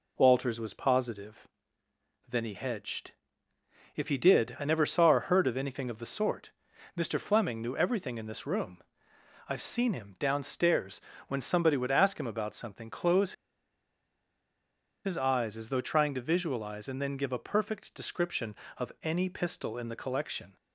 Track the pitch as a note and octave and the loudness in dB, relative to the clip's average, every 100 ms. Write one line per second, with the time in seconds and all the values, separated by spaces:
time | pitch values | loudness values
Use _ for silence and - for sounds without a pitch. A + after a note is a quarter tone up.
0 | _ - C3 B2+ B2+ A2+ A2 - C#3 B2+ | _ 4 6 6 2 -2 -6 -2 2 2
1 | A#2+ G2+ G#2 G#2 - _ _ _ _ _ | 0 -8 -12 -18 -20 _ _ _ _ _
2 | _ _ _ A#2+ A2+ G2 B2+ A2 - - | _ _ _ -4 -4 -6 -6 -6 -6 -8
3 | - _ _ _ _ _ _ _ - - | -10 _ _ _ _ _ _ _ -12 -8
4 | C3+ C3+ D#3+ E3 A2+ - D3 D#3+ D3+ - | -2 4 6 6 4 -4 -2 2 2 6
5 | E3+ C3 - F#3 C#3 A#2+ C#3 C3 B2+ A2 | 6 6 4 2 2 -2 -4 -4 -6 -6
6 | A#2 - G#3 - - _ _ _ - - | -8 -2 -2 -2 -10 _ _ _ -12 -4
7 | E3 C#3+ - G#3+ F3 A2+ A#2 C#3+ F#3 A#3+ | -2 -2 2 2 2 -2 -4 0 0 0
8 | C3 A#2 A2 G#2+ C#3 G#3 G#2+ F2+ _ _ | -4 -6 -6 -6 -4 -4 -4 -10 _ _
9 | _ _ _ - - C3+ - - B3 C#3+ | _ _ _ -20 -8 -6 -2 0 0 0
10 | G2+ - C#3+ C#3+ C3+ - E3+ D#3 G2 - | -6 -2 0 0 -2 2 4 4 0 -14
11 | - - - C#3 - F3 E3 C#3 B2 C3+ | -16 -20 -6 -2 0 2 4 2 2 4
12 | F#3+ - B2+ G#2+ G#2+ - A2 - A2+ - | 4 2 -6 -4 -6 -6 -10 -10 -14 -2
13 | F3 F#3 G3 - _ _ _ _ _ _ | 2 4 2 -4 _ _ _ _ _ _
14 | _ _ _ _ _ _ _ _ _ _ | _ _ _ _ _ _ _ _ _ _
15 | G3 E3+ C3+ C3 A2+ A2 A2+ C3 B2 D#3 | -6 0 2 2 0 -4 -2 -2 2 2
16 | D3 C3 B2 F3 F3 B2 G#2 G#2+ A#2+ C3 | 2 -2 0 0 0 -2 -4 -6 -6 -4
17 | C#3 C#3 C3+ B2+ - G#3 G3+ G#3+ - - | -4 -2 -2 -2 0 -2 0 -8 -8 -8
18 | - - F3 - A2 G#2+ - - B2 - | -8 -2 -2 -2 -6 -8 -18 -8 -8 -6
19 | D#3+ E3+ F#3 F#3 E3+ - A#2+ A#2+ A#2 A#2 | -4 -2 -2 -2 -4 -4 -6 -6 -6 -6
20 | C3 C3 D3+ - F#2 _ _ | -4 -4 -4 -8 -10 _ _